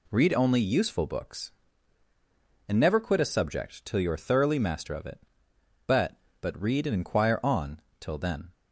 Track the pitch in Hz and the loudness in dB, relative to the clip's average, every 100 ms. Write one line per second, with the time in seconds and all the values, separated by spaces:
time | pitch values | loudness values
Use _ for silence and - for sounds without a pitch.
0 | _ 104 170 123 127 123 98 135 220 - | _ 2 2 4 4 2 2 0 0 -2
1 | 76 62 - - - _ _ _ _ _ | -4 -4 -8 -16 -16 _ _ _ _ _
2 | _ _ _ _ _ _ - 104 160 220 | _ _ _ _ _ _ -2 4 4 4
3 | 220 190 147 - 80 65 - - - 104 | 2 0 2 0 -2 -4 -8 -14 -4 -2
4 | 87 80 - 131 143 151 101 78 - 76 | 0 -2 0 2 2 0 -2 -4 -6 -8
5 | - - _ _ _ _ _ _ - 131 | -8 -16 _ _ _ _ _ _ 0 0
6 | 90 - _ _ 90 78 104 139 151 101 | 0 -6 _ _ -8 -4 -2 -2 0 -2
7 | 82 107 110 113 135 113 71 78 _ _ | 0 2 2 2 0 0 -2 -10 _ _
8 | - 76 87 76 82 _ _ | -8 -4 -4 -4 -10 _ _